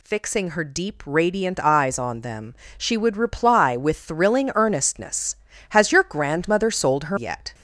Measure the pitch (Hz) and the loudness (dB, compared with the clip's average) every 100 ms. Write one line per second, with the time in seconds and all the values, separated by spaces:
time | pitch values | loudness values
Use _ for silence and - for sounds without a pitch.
0 | _ 214 - 220 180 156 151 139 190 - | _ -6 -4 -4 -4 -6 -6 -6 -6 -8
1 | - 147 170 196 185 185 147 151 135 127 | -2 2 2 0 -4 0 4 4 2 -2
2 | 123 117 120 110 110 - - - - 226 | -6 -6 -8 -10 -12 -16 -20 -10 -4 0
3 | 226 202 233 - 233 233 143 123 147 156 | 0 0 -4 2 4 6 4 2 -2 -2
4 | - 160 190 254 269 208 220 160 - - | -8 0 2 2 0 0 2 0 -2 -6
5 | 98 - - - _ - - 214 208 349 | -10 -8 -8 -10 _ -20 2 2 6 4
6 | 370 151 143 160 180 208 220 - 135 135 | 2 -2 -2 -2 0 2 2 0 0 0
7 | 156 196 107 78 - - | -2 -6 -4 -8 -12 -18